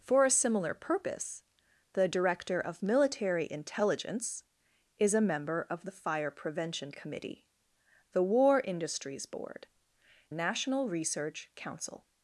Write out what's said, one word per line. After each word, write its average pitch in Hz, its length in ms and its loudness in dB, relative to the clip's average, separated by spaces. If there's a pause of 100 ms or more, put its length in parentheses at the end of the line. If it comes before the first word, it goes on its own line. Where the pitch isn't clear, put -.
For 269 240 6
a 262 60 4
similar 214 420 2
purpose, - 680 -4 (480)
the 190 160 2
Director 180 500 0
of - 240 -4
Military 208 680 2
Intelligence 180 920 -2 (540)
is 208 160 4
a 220 60 4
member 160 500 0
of 170 140 -4
the 190 80 -8
Fire 156 380 -2
Prevention 160 600 -4
Committee, - 580 -10 (640)
the 185 100 2
War 254 400 6
Industries 165 640 -6
Board, - 400 -10 (640)
National 233 600 -2
Research 156 680 -4
Council. - 500 -10 (180)